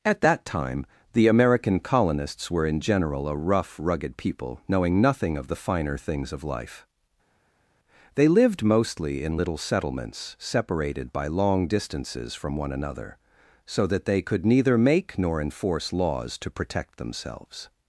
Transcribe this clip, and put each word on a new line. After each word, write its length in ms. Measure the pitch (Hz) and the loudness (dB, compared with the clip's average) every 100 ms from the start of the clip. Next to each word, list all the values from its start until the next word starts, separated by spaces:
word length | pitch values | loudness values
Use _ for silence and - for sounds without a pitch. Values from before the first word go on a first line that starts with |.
At 180 | 107 101 | 0 4
that 240 | 151 165 | 4 2
time 420 | - 87 67 67 67 _ _ | -2 -4 -4 -6 -8 _ _
the 140 | 117 110 | 4 6
American 520 | 113 123 123 - 90 | 8 6 4 2 0
colonists 720 | - 131 92 73 71 - - | 2 2 2 0 -4 -8 -4
were 160 | 85 | -2
in 140 | 78 78 | 0 0
general 500 | 87 98 80 69 71 | 0 0 0 -2 -4
a 60 | |
rough, 400 | 73 82 98 - - | -4 0 0 0 -4
rugged 380 | 80 82 73 - | -2 -2 -4 -6
people, 420 | - - 64 62 - | -6 -6 -10 -10 -2
knowing 320 | 95 87 92 | 0 2 4
nothing 380 | 131 135 95 76 | 4 2 -4 -4
of 100 | 65 | -6
the 80 | |
finer 400 | - - 90 73 | -6 -2 -2 -2
things 380 | 71 - 73 67 | -4 -4 -6 -6
of 100 | 71 | -8
life. 440 | 76 62 60 - _ _ _ _ _ _ _ _ _ _ _ _ _ | -6 -8 -10 -18 _ _ _ _ _ _ _ _ _ _ _ _ _
They 140 | - 156 | 2 6
lived 340 | 185 247 190 | 6 4 4
mostly 640 | 107 110 117 - 76 69 | 4 4 2 -4 -4 -2
in 140 | 78 82 | -2 0
little 200 | 87 78 | -2 -4
settlements, 800 | - 101 80 65 57 - - - | -2 -2 -2 -6 -8 -12 -16 -14
separated 760 | - 127 - 85 73 67 64 | -4 -2 -2 -2 -2 -4 -6
by 140 | 71 71 | -6 -4
long 380 | 85 101 95 85 | 0 2 2 2
distances 680 | 101 - 71 64 64 58 | 0 -2 -8 -6 -8 -10
from 220 | - 73 71 | -8 -6 -4
one 160 | 71 | -4
another, 440 | 67 71 65 50 - _ _ _ _ | -4 -6 -8 -12 -16 _ _ _ _
so 220 | - - 95 | -6 -2 0
that 180 | 95 | 0
they 160 | - 98 | 2 0
could 240 | - 101 | 0 0
neither 320 | 101 127 131 117 | 4 4 4 4
make 420 | 123 165 - - | 4 4 0 -2
nor 220 | 87 80 | 0 0
enforce 540 | 76 - 101 78 - | -2 -2 -2 -2 -2
laws 420 | 90 87 65 60 - | -2 -2 -2 -6 -8
to 120 | - | -10
protect 480 | - - 95 - - | -6 -6 -6 -8 -10
themselves. 720 | 58 - - 57 - - - _ | -10 -8 -10 -14 -16 -18 -18 _